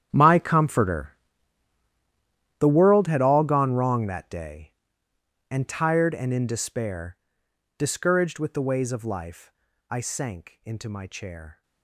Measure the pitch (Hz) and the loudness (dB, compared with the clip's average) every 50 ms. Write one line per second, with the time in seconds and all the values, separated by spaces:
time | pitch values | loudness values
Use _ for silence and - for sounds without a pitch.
0 | _ _ - 139 147 160 170 175 - - 170 160 156 147 - 131 107 92 87 76 | _ _ 4 6 6 6 6 4 2 2 2 2 2 2 2 0 0 0 -2 -4
1 | 71 - _ _ _ _ _ _ _ _ _ _ _ _ _ _ _ _ _ _ | -6 -12 _ _ _ _ _ _ _ _ _ _ _ _ _ _ _ _ _ _
2 | _ _ _ _ _ _ _ _ _ _ _ _ 151 147 147 160 185 196 202 208 | _ _ _ _ _ _ _ _ _ _ _ _ 2 4 6 6 8 8 6 6
3 | 196 165 160 135 127 131 143 147 156 143 151 139 139 131 123 123 127 127 123 117 | 4 2 0 2 4 4 4 4 4 2 2 2 2 2 0 0 0 0 0 0
4 | 113 101 92 85 - _ - 85 80 76 76 78 78 _ _ _ _ _ _ _ | -2 -4 -6 -8 -10 _ -10 -10 -10 -10 -14 -16 -18 _ _ _ _ _ _ _
5 | _ _ _ _ _ _ _ _ _ _ 135 131 131 - - - 165 160 160 165 | _ _ _ _ _ _ _ _ _ _ -4 -4 -4 -4 -4 -2 0 2 2 2
6 | 165 165 160 - 127 127 123 123 123 110 117 110 - - _ 123 113 104 92 85 | 2 0 -2 -4 -4 -4 -2 -2 -2 -2 -4 -6 -6 -6 _ -6 -6 -6 -6 -8
7 | 85 87 - _ _ _ _ _ _ _ _ _ _ _ _ _ 147 - - - | -10 -12 -14 _ _ _ _ _ _ _ _ _ _ _ _ _ -6 -4 -4 -2
8 | - 180 180 180 180 165 - - 151 147 _ 151 135 131 131 131 131 120 127 117 | 0 0 2 2 0 -2 -4 -8 -8 -6 _ -4 -2 -2 -2 -2 -2 -4 -4 -6
9 | 110 113 101 90 82 85 85 - - _ _ _ _ _ _ _ _ _ 117 123 | -6 -6 -6 -6 -8 -12 -14 -18 -20 _ _ _ _ _ _ _ _ _ -8 -8
10 | 117 - - - 143 123 95 85 - - _ _ _ 110 113 107 - 113 104 98 | -6 -8 -8 -6 -6 -8 -8 -12 -16 -20 _ _ _ -12 -10 -10 -8 -10 -10 -10
11 | 95 90 - - - 95 85 82 80 78 76 _ _ _ _ _ | -12 -12 -12 -12 -12 -12 -12 -14 -16 -18 -20 _ _ _ _ _